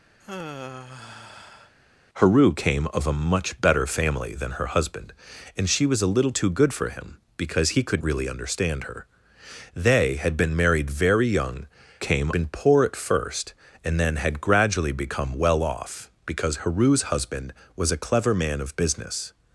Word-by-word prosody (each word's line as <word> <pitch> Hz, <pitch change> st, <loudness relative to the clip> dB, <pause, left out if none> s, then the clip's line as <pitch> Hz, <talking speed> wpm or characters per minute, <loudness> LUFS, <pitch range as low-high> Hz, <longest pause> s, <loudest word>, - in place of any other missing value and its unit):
Haru -, -, +6 dB
came 70 Hz, +3 st, 0 dB
of 75 Hz, -, -3 dB
a 75 Hz, -, +1 dB
much 85 Hz, +4 st, -2 dB
better -, -, +4 dB
family 75 Hz, -6 st, -2 dB
than -, -, -7 dB
her -, -, -5 dB
husband; -, -, -3 dB, 0.4 s
and 95 Hz, 0 st, -2 dB
she 145 Hz, +10 st, +3 dB
was 135 Hz, -6 st, +1 dB
a 95 Hz, -1 st, +1 dB
little 130 Hz, +4 st, +2 dB
too 105 Hz, -4 st, 0 dB
good 130 Hz, -, +3 dB
for -, -, -4 dB
him, -, -, -15 dB, 0.2 s
because 80 Hz, 0 st, 0 dB
he 130 Hz, -, +1 dB
could 80 Hz, -, -3 dB
really 70 Hz, -5 st, -2 dB
understand 70 Hz, +4 st, -4 dB
her. -, -, -13 dB, 0.7 s
They 65 Hz, -, +3 dB
had 80 Hz, +2 st, -2 dB
been 80 Hz, -1 st, 0 dB
married 85 Hz, -4 st, +2 dB
very 90 Hz, +11 st, +3 dB
young, 65 Hz, -, -3 dB, 0.3 s
came 70 Hz, +3 st, 0 dB
been 85 Hz, -2 st, -1 dB
poor 140 Hz, -, +4 dB
at -, -, -2 dB
first, -, -, -3 dB, 0.3 s
and 80 Hz, +1 st, -2 dB
then 80 Hz, -2 st, 0 dB
had 75 Hz, -1 st, -3 dB
gradually 100 Hz, -7 st, +3 dB
become 70 Hz, -1 st, -6 dB
well 80 Hz, -1 st, +2 dB
off, -, -, -7 dB, 0.2 s
because 80 Hz, -2 st, -3 dB
Haru's 120 Hz, -, +2 dB
husband 65 Hz, 0 st, -5 dB, 0.2 s
was -, -, 0 dB
a -, -, -2 dB
clever 120 Hz, 0 st, +1 dB
man 75 Hz, -6 st, -2 dB
of 70 Hz, +3 st, -9 dB
business. 85 Hz, -3 st, -3 dB
80 Hz, 160 wpm, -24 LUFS, 75-95 Hz, 0.7 s, Haru